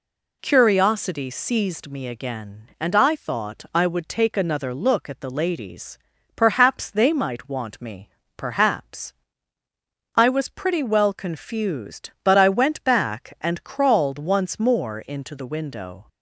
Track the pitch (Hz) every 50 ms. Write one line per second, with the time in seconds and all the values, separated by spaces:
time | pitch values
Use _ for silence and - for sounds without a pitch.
0 | _ _ _ _ _ _ _ _ - - 294 262 240 220 202 185 185 208 220 208
1 | - - 160 147 135 131 - - - - 240 226 208 190 165 - - 147 139 139
2 | 131 123 120 113 - 127 117 110 107 101 101 107 110 _ _ _ 156 175 170 208
3 | 240 294 320 - _ - 135 117 107 104 - - - - - 165 180 180 165 175
4 | 160 - - - 226 220 - 202 175 170 156 143 139 127 123 135 185 254 247 165
5 | _ - 135 _ - 131 127 147 160 180 175 139 107 92 90 87 - - - _
6 | _ _ _ _ _ _ _ - 226 226 - - 247 262 - - - - _ 202
7 | 220 294 330 294 190 139 123 117 - - 139 131 117 110 - - 120 117 104 92
8 | 101 _ _ _ _ _ _ - - 123 120 190 214 208 135 - _ _ - -
9 | - - _ _ _ _ _ _ _ _ _ _ _ _ _ _ _ _ _ _
10 | _ _ _ - 233 254 254 269 262 - _ - - 370 359 320 277 220 214 214
11 | 208 202 196 - - 180 160 - - - 226 220 214 202 160 123 104 101 - -
12 | - - _ _ _ 196 190 196 190 196 196 214 254 302 311 - _ 269 247 208
13 | 143 110 107 117 _ - - _ - 170 175 - _ - - - 277 277 240 180
14 | 147 139 135 143 147 170 196 196 190 - - - 220 247 247 190 135 110 107 107
15 | - - 143 139 135 - 151 131 135 123 151 156 160 143 123 110 95 92 92 95
16 | - _ _ _